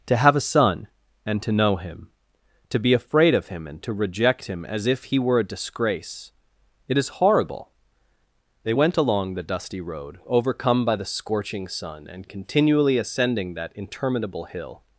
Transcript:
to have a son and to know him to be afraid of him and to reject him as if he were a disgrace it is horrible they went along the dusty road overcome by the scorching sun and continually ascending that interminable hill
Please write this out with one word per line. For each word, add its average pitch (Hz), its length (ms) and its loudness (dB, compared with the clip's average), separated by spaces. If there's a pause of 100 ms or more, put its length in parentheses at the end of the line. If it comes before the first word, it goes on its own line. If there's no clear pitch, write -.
to 123 80 4
have 143 200 6
a 143 60 0
son 107 460 2 (380)
and 107 180 -2
to 117 80 -2
know 107 240 4
him 85 340 -12 (600)
to 123 100 0
be 123 140 4
afraid 151 420 4
of 92 120 -2
him 82 200 -10
and 76 160 -12
to 117 100 -4
reject 104 520 0
him 85 200 -6
as 107 220 -4
if 127 180 0
he 135 140 0
were 123 200 2
a 110 80 2
disgrace - 840 -6 (560)
it 131 100 0
is - 220 -4
horrible 135 500 2 (960)
they 113 100 -2
went 151 260 4
along 101 360 2
the 92 100 -6
dusty 92 360 -6
road 80 460 -10
overcome 123 580 2
by 110 120 2
the 98 100 -6
scorching 104 640 -4
sun 76 400 -12
and 90 200 -14
continually 147 680 2
ascending 110 560 -2
that 82 200 -8
interminable 101 720 -4
hill 73 360 -10 (160)